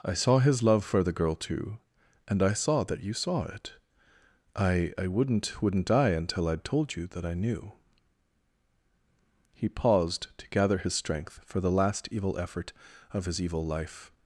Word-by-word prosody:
I 90 - -2
saw 125 +8 +5
his 130 -2 +4
love 110 -2 +6
for 95 -1 +2
the 90 - 0
girl 80 -1 0
too 105 +6 -6 0.5
and 100 -1 0
I 95 +1 +5
saw 150 +7 +2
that - - -5
you 100 +2 -4
saw - - -1
it. - - -12 0.8
I 90 -3 +1
I 95 - -2
wouldn't 110 +2 0
wouldn't 100 -4 +1
die 140 -1 +5
until 85 0 -1
I'd 80 0 -2
told 145 +1 -1
you 85 0 -6
that 90 -2 -9
I 85 - -4
knew." 105 +3 -4 1.8
He - - -3
paused 85 +2 +2
to - - -16
gather 100 0 +3
his 90 0 -3
strength 75 -4 -3
for - - -3
the 90 -1 +1
last 95 +3 +1
evil 100 -4 -3
effort 90 - -7 0.4
of 100 -3 -4
his 90 0 -3
evil 85 -2 -3
life. 80 0 -7
95 Hz, 175 wpm, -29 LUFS, 85-110 Hz, 1.8 s, love